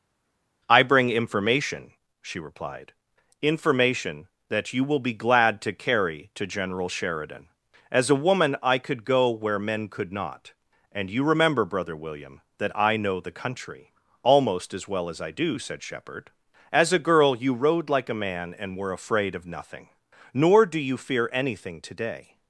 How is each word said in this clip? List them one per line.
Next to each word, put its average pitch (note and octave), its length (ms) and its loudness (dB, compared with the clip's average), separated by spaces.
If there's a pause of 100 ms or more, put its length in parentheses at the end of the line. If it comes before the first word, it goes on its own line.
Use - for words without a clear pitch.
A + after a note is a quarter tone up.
(680)
"I B2 140 8
bring B2+ 260 4
information," A2+ 800 0 (300)
she - 180 -12
replied, D2 540 -12 (480)
"information B2+ 880 0 (180)
that G#2+ 260 -2
you C3 120 0
will C#3+ 160 0
be B2 120 -4
glad A2+ 500 4
to G#2+ 100 -4
carry F2+ 640 -2
to G2+ 120 -6
General F#2 400 -6
Sheridan. D#2+ 640 -8 (420)
As B2 180 2
a C#3+ 60 6
woman D#3 480 2
I B2+ 160 2
could A#2+ 240 -8
go B2+ 260 2
where G#2+ 300 -2
men G#2+ 300 -4
could F#2+ 240 -8
not, E2+ 400 -10 (380)
and G2 200 -6
you B2+ 140 -2
remember, D#3 400 4
Brother E2+ 320 -4
William, D2 440 -12 (180)
that G2+ 160 -4
I G#2+ 200 2
know G2+ 260 -2
the F2 100 -10
country." - 600 -10 (320)
"Almost A#2+ 520 4
as F2+ 120 -8
well F2+ 220 -4
as D#2+ 100 -12
I E2 120 -8
do," C3+ 260 -4
said - 240 -10
Shepard. - 480 -14 (420)
"As D#3+ 220 4
a F3+ 60 2
girl D3 360 4
you B2+ 200 0
rode D3+ 340 0
like C3+ 200 0
a A2 120 -4
man F2+ 320 -4
and F#2+ 240 -10
were F#2+ 160 -4
afraid G2 420 -2
of F2 120 -10
nothing. D#2 420 -14 (420)
Nor F#3 360 6
do E3 120 -6
you C3 200 -4
fear A#2 340 -2
anything A2+ 480 -6
today." G2+ 560 -10 (120)